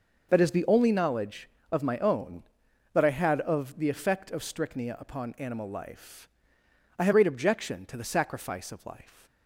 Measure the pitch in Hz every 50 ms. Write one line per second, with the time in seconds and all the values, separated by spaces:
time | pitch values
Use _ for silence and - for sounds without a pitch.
0 | _ _ _ _ _ _ 180 175 175 160 - 175 165 - 208 240 240 233 214 190
1 | 175 151 123 113 104 104 - - - _ _ _ _ _ - 151 143 135 120 117
2 | - 214 156 113 85 80 87 85 - _ _ _ _ _ _ _ _ _ _ 170
3 | 151 151 131 139 180 160 151 139 - - 160 147 135 131 127 151 151 147 135 -
4 | - 196 190 196 - - - 143 - - - - 160 - - 135 120 120 113 -
5 | - - - 139 123 117 - - 139 123 117 113 107 98 101 92 - - - -
6 | - - - - - _ _ _ _ _ _ _ _ _ _ _ _ _ _ -
7 | 175 196 202 214 208 170 135 120 127 190 220 - - - 110 90 95 - - 120
8 | 113 - - 170 151 - - - - - 92 90 - - - - - - - -
9 | - - _ - - _ _ _ _